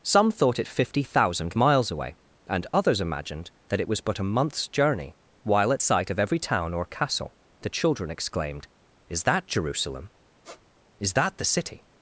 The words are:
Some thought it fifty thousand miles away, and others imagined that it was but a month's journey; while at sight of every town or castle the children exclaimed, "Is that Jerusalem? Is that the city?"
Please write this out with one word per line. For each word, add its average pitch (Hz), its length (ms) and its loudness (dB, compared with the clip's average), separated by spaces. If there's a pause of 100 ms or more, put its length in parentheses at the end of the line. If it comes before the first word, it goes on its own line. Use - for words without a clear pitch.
Some 214 280 4
thought 131 260 2
it 113 100 -2
fifty - 360 0
thousand 90 540 0
miles 131 360 4
away, 69 240 -6 (320)
and 90 260 -2
others 151 280 2
imagined 78 500 -6 (180)
that 98 120 0
it - 80 -2
was 107 100 0
but - 200 -4
a 95 100 -2
month's 131 400 -2
journey; 127 480 0 (260)
while 104 300 4
at 135 100 -2
sight 92 300 0
of 92 80 0
every 104 200 0
town 85 360 -2
or 85 100 -2
castle - 500 -6 (280)
the 107 80 -4
children 120 400 0
exclaimed, 73 560 -6 (420)
"Is 82 140 -4
that 180 240 0
Jerusalem? 71 640 -4 (880)
Is 98 140 -4
that 165 240 0
the - 80 -6
city?" - 400 -4 (160)